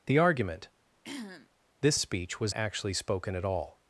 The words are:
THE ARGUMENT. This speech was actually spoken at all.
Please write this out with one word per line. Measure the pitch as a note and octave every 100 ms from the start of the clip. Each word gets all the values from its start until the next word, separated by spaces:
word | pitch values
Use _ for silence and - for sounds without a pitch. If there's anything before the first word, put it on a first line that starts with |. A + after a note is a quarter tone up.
| -
THE | C#3
ARGUMENT. | F3 C#3 G2 D#2+ - _ _ _ - C#4 G#3 F3 A2 _ _ _
This | C#3+ -
speech | - F#2 F2+ -
was | A2
actually | A2+ G#2+ - G#2
spoken | F#2 - G2 G#2+ F#2
at |
all. | G2 F#2 D2 _